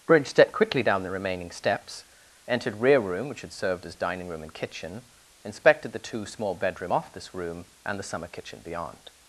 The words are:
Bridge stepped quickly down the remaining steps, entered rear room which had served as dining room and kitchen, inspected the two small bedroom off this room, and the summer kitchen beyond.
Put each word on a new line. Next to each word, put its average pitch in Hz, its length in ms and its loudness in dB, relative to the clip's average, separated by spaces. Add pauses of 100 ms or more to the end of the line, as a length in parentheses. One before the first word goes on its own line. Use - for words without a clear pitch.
Bridge 156 220 8
stepped - 240 8
quickly 156 320 2
down 98 200 4
the 92 80 -4
remaining 92 400 -4
steps, - 540 -4 (420)
entered 117 340 -2
rear 135 180 8
room 98 300 -2
which 123 120 -10
had 85 120 -14
served 90 320 -2
as 85 100 -10
dining 90 320 -4
room 80 160 -8
and 78 100 -14
kitchen, - 480 -10 (440)
inspected 135 480 0
the 113 60 -8
two 107 260 -8
small 101 280 -4
bedroom 90 400 -4
off 151 220 -2
this - 200 -14
room, 85 320 -8 (200)
and 101 140 -6
the 95 40 -10
summer 80 240 -8
kitchen - 360 -16
beyond. 82 480 -10 (160)